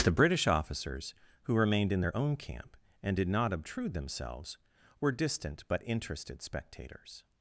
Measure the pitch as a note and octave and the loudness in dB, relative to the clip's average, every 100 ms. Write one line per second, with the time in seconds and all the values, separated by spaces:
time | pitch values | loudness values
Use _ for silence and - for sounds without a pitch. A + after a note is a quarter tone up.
0 | - E2 D#3+ F3 - D#2 - D2 - C2+ | 4 6 6 6 4 2 2 -6 -6 -8
1 | - - - _ - A2+ G#2+ G#2 G2+ F#2+ | -10 -16 -20 _ 0 4 6 4 4 2
2 | F2 G#2+ D3 C#3+ - - - - _ _ | 2 0 0 -2 -6 -12 -14 -20 _ _
3 | G2 F#2+ F#2 G#2 A#2 F2 D2+ - A#3+ F2+ | -2 0 2 2 2 -2 -6 -6 -4 -4
4 | C2+ - B1 B1 F2+ - _ _ - _ | -6 -8 -8 -10 -12 -16 _ _ -20 _
5 | D3 A#2+ D#3 - D2 D2+ - F2 - A2+ | 0 2 -2 -2 -6 -8 -2 -2 0 -4
6 | - D2+ - - - D2 - - B1+ - | -2 -8 -8 -12 -8 -10 -10 -14 -14 -14
7 | - - _ _ | -18 -20 _ _